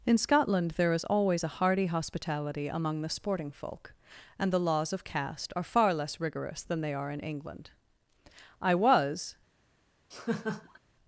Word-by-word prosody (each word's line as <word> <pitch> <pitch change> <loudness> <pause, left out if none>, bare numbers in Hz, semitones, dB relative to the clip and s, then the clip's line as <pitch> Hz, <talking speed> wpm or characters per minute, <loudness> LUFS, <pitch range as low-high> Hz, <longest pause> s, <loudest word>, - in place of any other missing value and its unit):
In 235 -2 +6
Scotland 205 - +3
there 170 -2 +4
is 165 - 0
always 190 -5 +2
a 160 - -5
hearty 190 +1 +4
hospitality 150 -3 -3
among 155 0 -2
the 160 - -4
sporting 170 -4 -3
folk, 145 - -12 0.5
and 195 -1 +1
the 185 - +3
laws 160 -2 +1
of 190 -2 -4
caste 140 +1 -5
are 175 - -2
far 210 +1 +4
less 150 +1 -5
rigorous 160 0 -5
than 170 -2 -4
they 150 -2 -3
are 140 +1 -4
in 145 - -6
England. 150 -2 -9 0.9
I 180 -1 +4
was 180 - +4
165 Hz, 150 wpm, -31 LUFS, 155-190 Hz, 0.9 s, In